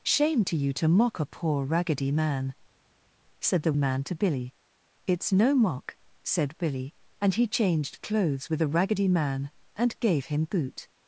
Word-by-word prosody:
"Shame 295 -5 +3
to 170 - -1
you 140 -1 0
to 160 +4 0
mock 215 +6 +4
a 155 - 0
poor 150 -1 -2
raggedy 150 -2 0
man!" 140 -3 -1 0.8
said 175 -4 +1
the 160 - +3
man 135 -1 0
to 180 - -4
Billy. 140 -9 -1 0.5
"It's 180 +2 0
no 230 +9 +5
mock," 205 - +1 0.3
said 145 +1 0
Billy, 140 -4 -3 0.3
and 195 -1 +4
he 240 +4 +2
changed 180 - 0
clothes 165 -10 -1
with 160 - -1
the 160 - +2
raggedy 190 +6 +1
man, 140 -5 0 0.2
and 240 +1 0
gave 170 - +2
him 150 +2 -1
boot. 160 -5 -4
160 Hz, 170 wpm, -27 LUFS, 140-195 Hz, 0.8 s, no